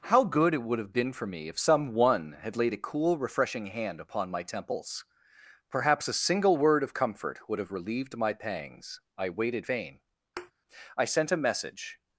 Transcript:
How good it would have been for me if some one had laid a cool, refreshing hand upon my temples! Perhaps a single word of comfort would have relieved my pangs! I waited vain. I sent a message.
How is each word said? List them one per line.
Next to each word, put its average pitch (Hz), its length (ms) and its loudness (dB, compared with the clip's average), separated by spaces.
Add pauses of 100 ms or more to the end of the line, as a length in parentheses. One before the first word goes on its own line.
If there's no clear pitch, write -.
How 247 200 6
good 165 300 4
it 135 100 -2
would 117 160 0
have 101 120 -6
been 123 220 0
for 117 140 -6
me 80 200 -8
if 82 120 -8
some 147 340 4
one 107 400 4
had 90 240 -8
laid 120 160 2
a 101 40 -6
cool, 160 400 0
refreshing 123 500 -2
hand 98 320 -6
upon 92 320 -4
my 87 120 -4
temples! - 640 -8 (640)
Perhaps 143 380 2
a 120 60 -4
single 190 440 4
word 147 260 4
of 127 100 -6
comfort 101 540 -2
would 104 120 -2
have 92 120 -6
relieved 113 460 -6
my 110 160 0
pangs! 82 680 -8 (180)
I 95 120 -2
waited 113 380 -2
vain. 110 380 -6 (960)
I 123 80 2
sent 156 260 0
a 175 60 2
message. - 640 -4 (180)